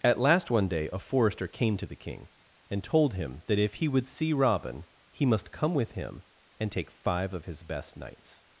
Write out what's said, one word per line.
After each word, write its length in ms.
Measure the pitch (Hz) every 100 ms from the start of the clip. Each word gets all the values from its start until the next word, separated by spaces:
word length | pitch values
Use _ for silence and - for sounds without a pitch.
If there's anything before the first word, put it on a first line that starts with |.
At 160 | 123 113
last 300 | 135 180 -
one 180 | 117 98
day 220 | 85 78
a 80 | 95
forester 480 | - 135 110 - 92
came 300 | - 117 101
to 80 |
the 100 | 98
King, 320 | - - 57 - _ _ _ _
and 140 | 101
told 300 | - 160 147
him 300 | 95 73 67
that 140 | - 104
if 160 | 104
he 120 | - 156
would 200 | 131 131
see 260 | - 160
Robin 520 | 143 131 95 - 64 87 _ _
he 140 | -
must 260 | 135 110 -
come 240 | - 156
with 160 | 165 113
him 320 | 101 62 50 - _ _ _
and 120 | 107
take 180 | - 82
five 440 | - - 90 95
of 120 | 92
his 160 | 80 78
best 360 | 80 76 - 76
knights. 440 | 64 - - - _ _